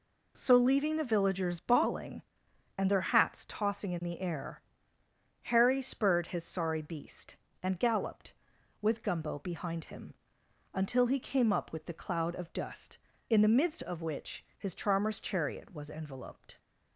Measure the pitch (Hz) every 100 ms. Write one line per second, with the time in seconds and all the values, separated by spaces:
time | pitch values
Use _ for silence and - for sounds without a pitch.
0 | _ _ _ - - 247 247 269 302 311
1 | 269 214 196 185 180 175 - 247 220 151
2 | 139 - - _ _ _ _ - 190 196
3 | 175 240 - - - - 202 196 185 175
4 | 175 170 180 151 127 - _ _ _ _
5 | _ _ _ _ - 233 240 269 247 -
6 | 208 175 170 175 - - 165 160 156 156
7 | - - - - _ _ 185 180 240 220
8 | 139 - - _ _ _ _ _ 208 226
9 | - 170 151 147 - 170 170 165 - -
10 | 156 - _ _ _ _ _ - 190 247
11 | 240 269 - 269 233 175 - 160 - 160
12 | - 170 165 170 175 - 135 - - -
13 | _ _ _ 214 208 233 330 - - 165
14 | 165 143 - - _ _ 196 - 208 196
15 | 208 214 - 185 143 98 - 156 147 156
16 | 151 131 95 - - - _ _ _